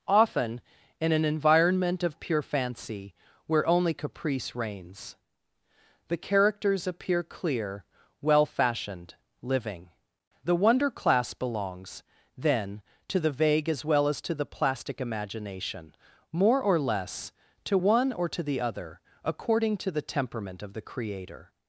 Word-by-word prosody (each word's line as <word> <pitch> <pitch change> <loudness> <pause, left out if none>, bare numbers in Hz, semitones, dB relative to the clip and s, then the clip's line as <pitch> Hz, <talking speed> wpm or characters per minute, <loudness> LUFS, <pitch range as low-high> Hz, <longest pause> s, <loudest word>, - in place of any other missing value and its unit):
Often, 160 - +4 0.4
in 160 0 +1
an 155 0 +3
environment 165 +4 +4
of 170 -2 -1
pure 155 -3 0
fancy, 120 - -4 0.3
where 155 -1 +2
only 175 0 +4
caprice 145 -4 -4
reigns, 100 -6 -7 0.9
the 170 - -1
characters 200 +1 +2
appear 180 0 -1
clear, 110 - -4 0.4
well 150 0 +6
fashioned, 100 -11 -2 0.3
living. 110 -9 -3 0.5
The 175 +1 +3
"wonder" 235 +10 +5
class 125 - +2
belongs, 100 -7 -6 0.3
then, 110 -8 0 0.3
to 190 - +1
the 155 -2 +1
vague 155 +2 +2
as 150 -4 -2
well 145 -2 +4
as 145 -3 -1
to 170 - -3
the 145 -1 -2
plastic 135 -3 -2
imagination; 105 - -6 0.4
more 210 +11 +4
or 190 -8 +3
less 110 -10 -3 0.3
to 195 - +3
one 230 +8 +4
or 175 -3 -2
to 170 - -4
the 145 -3 -2
other, 120 -4 -5 0.2
according 225 -2 +1
to 190 0 -3
the 150 -1 -2
temperament 110 -10 -5
of 100 -1 -10
the 110 - -7
creator. 100 -7 -8
150 Hz, 135 wpm, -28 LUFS, 110-175 Hz, 0.9 s, well